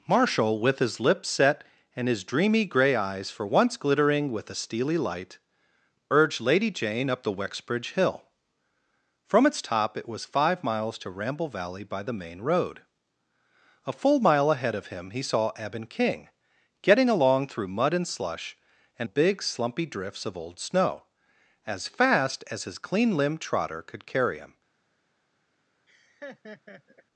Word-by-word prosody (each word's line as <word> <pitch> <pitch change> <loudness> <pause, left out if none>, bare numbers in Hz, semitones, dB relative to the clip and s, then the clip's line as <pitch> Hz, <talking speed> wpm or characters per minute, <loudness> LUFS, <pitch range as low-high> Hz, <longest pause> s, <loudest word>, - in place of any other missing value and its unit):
Marshall, 175 - +3
with 135 +4 +2
his 115 -8 -1
lips - - +2
set - - +4 0.3
and 125 0 -3
his 115 -6 0
dreamy 210 - +3
gray 135 -6 +4
eyes 95 -1 -3
for - - -7
once 230 - +3
glittering 145 - +2
with 105 -3 -7
a 95 - -11
steely 130 - -2
light, 90 - -5 0.7
urged 155 -3 +4
Lady 195 - +3
Jane 120 - -2
up 125 0 -2
the 105 - -1
Wexbridge 110 +4 -6
hill. 185 - 0 1.0
From - - +6
its 295 0 +2
top 110 -1 -1
it - - -9
was 110 -3 -8
five 160 +6 +1
miles 110 0 -3
to - - -10
Ramble 130 - -5
Valley 95 - -8
by 95 -1 -8
the 125 - -6
main 90 -3 -11
road. 170 +8 -1 1.0
A - - -5
full 285 +2 +3
mile 150 - +5
ahead 125 -7 -1
of 100 - -8
him 90 +1 -12
he 130 - -5
saw 110 -5 0
Eben 110 0 -9
King, 240 - -2 0.5
getting 260 -2 +7
along 135 - +4
through 100 - -6
mud 95 - 0
and 175 0 0
slush, - - -6 0.4
and 120 - -5
big 155 - +1
slumpy 120 +7 -2
drifts 100 - -8
of - - -7
old 85 +2 -12
snow, 185 0 0 0.6
as - - -5
fast 135 - +2
as 110 -3 -6
his 95 -3 -10
clean 210 0 +1
limbed 145 +3 0
trotter - - -3
could - - -17
carry - - -1
him. - - -20
130 Hz, 155 wpm, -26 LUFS, 105-170 Hz, 1.0 s, getting